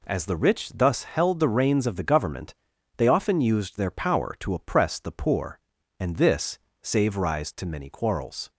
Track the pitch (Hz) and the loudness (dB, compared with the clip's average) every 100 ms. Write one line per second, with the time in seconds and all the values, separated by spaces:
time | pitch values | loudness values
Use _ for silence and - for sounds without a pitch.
0 | - 92 - 85 143 226 - - 131 131 | -4 -6 -2 0 0 0 -6 2 2 2
1 | - - 180 170 151 110 135 143 123 87 | -6 0 0 2 2 2 4 2 0 -2
2 | 85 151 98 67 73 _ _ _ _ - | 2 2 2 -6 -12 _ _ _ _ 2
3 | 117 175 - 180 117 110 98 - 95 - | 4 4 2 2 2 2 0 -2 -4 -2
4 | 180 143 - - - 90 - - 87 - | -2 0 -2 -8 -4 -4 0 2 2 -2
5 | 82 - 156 101 69 - _ _ _ _ | -10 -4 0 0 -2 -12 _ _ _ _
6 | 90 85 160 73 - - _ _ - 110 | -6 2 2 2 -4 -12 _ _ -2 0
7 | 104 98 87 76 76 - 90 78 69 - | 0 0 -2 -2 -6 -8 -6 -6 -10 -4
8 | - 85 67 - - | -2 -2 -4 -10 -14